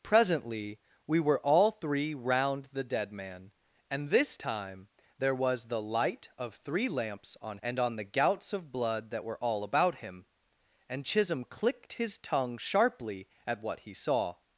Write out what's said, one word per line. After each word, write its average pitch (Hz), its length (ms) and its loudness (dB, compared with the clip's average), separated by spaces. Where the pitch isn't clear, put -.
Presently 117 760 2
we 160 120 4
were 147 200 4
all 175 320 6
three 147 420 -2
round 135 520 0
the 135 180 -6
dead 113 280 -2
man, 95 400 -12
and 143 200 -4
this - 280 4
time 98 540 -8
there 135 180 2
was 127 300 0
the 113 160 -4
light 117 560 -2
of 120 180 -8
three 196 320 -4
lamps 110 540 -4
on 104 200 -8
and 123 180 -4
on 120 160 0
the 107 80 -6
gouts 151 480 2
of 175 200 -6
blood 113 380 -2
that 110 140 -6
were 110 140 -8
all 110 260 -2
about 151 320 2
him, 92 300 -14
and 131 180 -6
Chisholm 175 380 2
clicked - 500 -2
his 226 240 -2
tongue 123 400 -2
sharply 123 680 0
at 113 160 -2
what 107 180 -4
he 98 140 -14
saw. 110 420 0